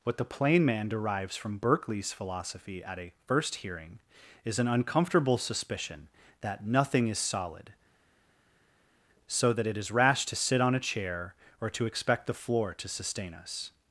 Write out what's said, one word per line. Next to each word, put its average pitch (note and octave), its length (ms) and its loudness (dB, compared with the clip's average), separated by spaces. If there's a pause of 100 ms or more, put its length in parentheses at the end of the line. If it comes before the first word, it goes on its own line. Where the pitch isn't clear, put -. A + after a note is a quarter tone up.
What A#2+ 140 -2
the B2 80 -2
plain D#3 400 4
man G#2+ 240 2
derives G#2 460 -2
from G#2 220 -6
Berkeley's A2+ 540 0
philosophy F#2 720 -8
at F#2 140 -8
a F2 140 -12 (160)
first C#3+ 280 0
hearing F2 440 -10 (440)
is A2 140 -2
an A#2+ 100 4
uncomfortable C3 720 4
suspicion - 720 -6 (340)
that G#2 240 -6
nothing B2+ 420 4
is G#2 120 -2
solid, F2+ 540 -6 (1500)
so - 280 2
that A2 140 0
it G#2+ 100 -2
is G#2 140 -6
rash B2+ 340 6
to - 100 -6
sit - 240 2
on B2+ 160 6
a B2+ 60 0
chair F#2 540 -6 (260)
or A2 80 -2
to - 160 -2
expect - 420 0
the A#2+ 60 -4
floor A2 400 -2
to - 160 -10
sustain F#2 440 -6
us. - 400 -12 (180)